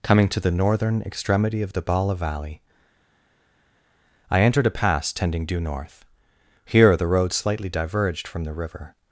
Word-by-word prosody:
Coming 105 -1 +5
to - - -2
the 90 - 0
northern 110 +4 0
extremity 105 +2 -1
of 100 -2 -6
the 95 - -3
Bala 95 +3 -1
valley, 75 -3 -7 1.7
I 95 - +4
entered 120 +5 +4
a 115 - +4
pass - - 0
tending 85 -2 -3
due 85 +2 -4
north. 75 -2 -9 0.6
Here 115 -1 +7
the 85 - -2
road 90 0 +1
slightly 105 -2 -2
diverged 85 +2 -3
from 85 - -7
the 75 0 -8
river. 80 -1 -10
95 Hz, 160 wpm, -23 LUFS, 85-105 Hz, 1.7 s, Here